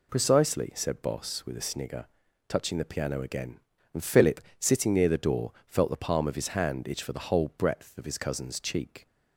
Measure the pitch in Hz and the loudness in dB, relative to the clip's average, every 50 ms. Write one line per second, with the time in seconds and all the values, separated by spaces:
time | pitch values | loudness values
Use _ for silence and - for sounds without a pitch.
0 | _ _ - 131 - - 135 143 151 - - - 60 - - - - 71 67 - | _ _ -2 -2 4 6 6 6 6 4 0 -4 -4 -6 -6 -4 -4 -4 -4 -2
1 | - 62 57 55 - - - - - 65 62 60 - - - 71 67 62 - 60 | -4 -4 -4 -4 -8 -8 -10 -8 -8 -10 -8 -8 -8 -6 -6 -6 -8 -8 -8 -10
2 | 58 _ _ _ _ _ _ _ _ _ - 95 - - 90 82 76 - - - | -10 _ _ _ _ _ _ _ _ _ -2 -2 -2 0 -2 -2 -4 -2 -4 -4
3 | 76 71 71 67 65 65 - 67 64 62 60 - _ _ _ _ _ _ - 82 | -2 -2 -2 -4 -4 -4 -6 -6 -6 -8 -12 -16 _ _ _ _ _ _ -8 -8
4 | - - - 131 - 117 - - - - - _ - - 131 - - 110 98 95 | -6 6 8 8 8 8 4 0 -12 -20 -12 _ 2 2 2 2 4 2 4 4
5 | 90 82 80 78 - 80 65 58 58 58 _ - _ _ - - 85 - - - | 4 4 4 2 2 0 0 0 -2 -6 _ -18 _ _ 0 2 2 2 0 -6
6 | - - 85 80 78 76 69 71 71 - - 98 87 73 67 65 60 64 71 - | -2 0 0 0 0 0 -2 -4 -6 -4 -2 -2 -2 -2 -2 -4 -6 -6 -8 -8
7 | - - 67 73 - - 95 87 78 71 _ - - 82 - _ - - - - | -8 -8 -10 -10 -4 0 2 2 2 0 _ 0 0 0 0 _ -12 -18 -16 -12
8 | - 76 - - - 73 67 - 65 64 64 - - - - 87 62 - _ - | -10 -8 -8 -6 -6 -6 -6 -6 -8 -8 -10 -8 -6 -4 -4 -4 -6 -6 _ -20
9 | - _ _ _ _ _ _ | -20 _ _ _ _ _ _